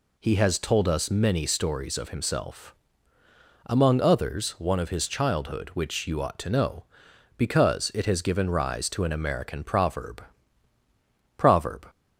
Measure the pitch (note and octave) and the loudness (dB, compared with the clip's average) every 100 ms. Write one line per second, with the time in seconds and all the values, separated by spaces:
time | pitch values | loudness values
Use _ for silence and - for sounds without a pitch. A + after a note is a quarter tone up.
0 | _ _ A2+ G2+ G2+ E2+ - A2 F2+ D#2 | _ _ 0 2 2 0 2 2 4 0
1 | - G2 A2 F2 D2 - E2+ C#2 C#2 D2+ | 0 0 2 0 -2 -2 -2 -4 -6 -8
2 | - C#2+ - B1 G1+ - - _ _ _ | -8 -8 -4 -4 -6 -14 -20 _ _ _
3 | _ _ _ _ _ _ - A#2+ C3+ B2+ | _ _ _ _ _ _ -2 4 6 6
4 | D#3+ E3+ D2 F#2 - - E2 F#2 E2+ E2+ | 4 4 2 -4 -8 -4 0 0 0 -4
5 | - - C#3 E2 C#2+ - - F2 D2+ - | -4 -2 0 -2 -4 -8 -6 -4 -4 -4
6 | - D#2 C2+ - - B2+ F2+ - _ _ | -4 -4 -4 -8 -2 0 0 -4 _ _
7 | - _ _ - A#2 D#3+ A2 G#1+ - - | -20 _ _ -4 0 4 4 2 -4 -2
8 | G#2 F2+ F#2+ F2+ F#2+ E2+ C2 A#1+ - - | 0 0 0 0 0 0 -2 -4 -6 -2
9 | E2+ D#2 D2+ B1+ - C#2+ - G2+ F2 C#2 | -2 0 -2 -4 -6 -10 -2 2 2 -2
10 | A#1+ - - _ _ _ _ _ _ _ | -12 -14 -20 _ _ _ _ _ _ _
11 | _ _ _ - C#3+ F2 C#2+ - - _ | _ _ _ 4 6 6 2 -10 -18 _
12 | _ | _